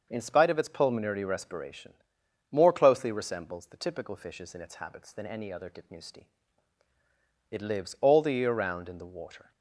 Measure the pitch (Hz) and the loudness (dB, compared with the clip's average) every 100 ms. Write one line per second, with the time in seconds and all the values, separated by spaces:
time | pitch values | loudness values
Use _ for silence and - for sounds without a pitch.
0 | _ 120 - 147 170 156 151 - 139 117 | _ -8 2 4 4 2 -4 0 0 2
1 | 104 101 98 92 - 87 69 - - _ | -4 -4 -4 -4 -6 -10 -10 -14 -20 _
2 | _ _ _ _ _ 143 175 170 143 120 | _ _ _ _ _ 6 6 8 6 6
3 | 120 104 - 90 80 87 - - 175 175 | 0 -4 -6 -8 -8 -12 -14 -8 -8 -6
4 | - 95 87 - 87 90 80 - 85 - | -10 -10 -12 -14 -16 -14 -16 -12 -14 -14
5 | - - 104 110 104 87 90 87 _ 85 | -16 -14 -10 -10 -10 -10 -12 -16 _ -18
6 | - - 82 _ _ _ _ _ _ _ | -18 -20 _ _ _ _ _ _ _ _
7 | _ _ _ _ _ 104 104 104 90 - | _ _ _ _ _ -10 -4 -6 -6 2
8 | 139 151 151 127 123 113 95 87 87 87 | 6 6 4 0 0 0 -2 -4 -10 -14
9 | 87 90 82 - _ _ | -14 -14 -16 -18 _ _